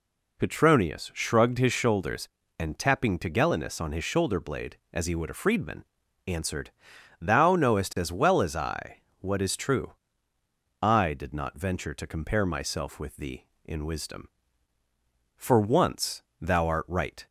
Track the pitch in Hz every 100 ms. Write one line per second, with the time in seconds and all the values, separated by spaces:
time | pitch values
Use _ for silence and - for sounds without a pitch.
0 | _ _ _ _ 104 - 156 143 85 -
1 | - - - 113 120 123 127 - 123 104
2 | 67 58 - _ _ - 82 76 139 135
3 | 117 87 92 78 143 90 67 - 80 80
4 | - 165 165 92 73 67 62 - _ -
5 | 82 82 80 - 190 226 80 50 - _
6 | _ _ - 85 78 76 65 _ - -
7 | - _ 82 117 165 185 131 104 95 -
8 | 82 87 160 180 90 80 64 50 - -
9 | _ _ 92 98 95 - - 127 - _
10 | _ _ _ _ _ _ _ _ 104 113
11 | 85 69 69 73 69 - 95 90 80 69
12 | 78 80 76 107 95 73 76 87 69 -
13 | 73 - 73 64 _ _ - 78 76 78
14 | - - - _ _ _ _ _ _ _
15 | _ _ _ _ - 120 104 151 113 -
16 | - - _ _ 90 87 82 80 - 87
17 | 73 - -